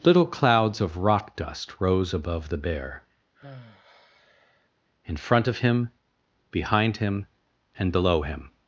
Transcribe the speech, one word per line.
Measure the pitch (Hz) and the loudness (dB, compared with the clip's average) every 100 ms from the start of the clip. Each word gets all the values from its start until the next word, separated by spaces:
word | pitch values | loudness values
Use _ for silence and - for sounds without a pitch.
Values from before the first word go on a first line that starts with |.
Little | 170 175 | 6 4
clouds | 170 - 131 117 110 104 | 4 2 4 4 2 0
of | 92 82 | -4 0
rock | 101 104 - | 2 2 -2
dust | - 87 - - - | -10 -10 -10 -16 -2
rose | 92 92 90 | 0 2 0
above | 87 71 85 76 | -4 -4 -6 -6
the | 76 | -6
bear, | 78 76 65 - _ _ _ _ 139 131 117 98 _ _ _ _ _ _ _ _ _ _ _ _ - | -4 -6 -8 -14 _ _ _ _ -20 -20 -20 -20 _ _ _ _ _ _ _ _ _ _ _ _ -12
in | 78 | -10
front | - 120 113 | 2 2 2
of | 113 | 0
him, | 123 120 117 _ _ _ _ _ _ | 0 2 -2 _ _ _ _ _ _
behind | - - 107 110 104 | -6 0 2 2 0
him, | 104 101 101 _ _ _ _ - | -2 -2 -6 _ _ _ _ -4
and | 95 | 0
below | 90 90 82 | 2 2 2
him. | 73 69 - _ | 0 -10 -14 _